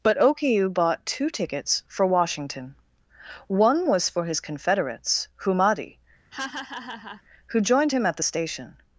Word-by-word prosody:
"But 215 -1 +4
Okiu 255 -10 +3
bought 170 -2 +1
two 285 +2 -2
tickets - - -2
for 195 - +1
Washington." 145 -7 -1 0.7
"One 230 - +3
was 185 - +2
for 175 - -3
his 165 -2 -2
confederates, 155 +6 -1 0.2
Humadi, 195 +2 +1 1.5
who 225 -1 0
joined 275 +7 +3
him 255 -6 +1
at 170 - 0
the 160 - -2
station." 160 -6 -3
190 Hz, 125 wpm, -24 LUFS, 165-230 Hz, 1.5 s, But